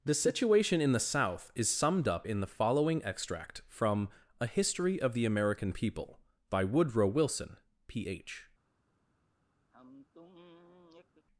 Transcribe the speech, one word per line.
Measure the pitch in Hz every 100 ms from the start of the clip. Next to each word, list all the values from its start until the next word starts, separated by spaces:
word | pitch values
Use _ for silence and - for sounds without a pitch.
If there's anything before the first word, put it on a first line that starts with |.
The | 143
situation | 151 240 247 233 208 208 170
in | 143
the | 120
South | - 147 107 87 -
is | - 107
summed | - 147 185 117
up | 85
in | - 104
the | 95
following | - 113 139 156 160
extract | - 90 - 82 - -
from | - - 110 104 101 - _ _
"A | 120
History | - 190 - 180 190
of | 131
the | 117
American | 113 104 104 104 101
People," | - 113 80 - - _ _ _
by | 95
Woodrow | 95 139 165 113 101
Wilson, | 127 147 - - 85 _ _ -
Ph. | 117 95 92 - - - _ _ _ _ _ _ _ _ _ _ _ _ - 127 135 135 - 170 175 175 170 175 180 175 165 180 156 _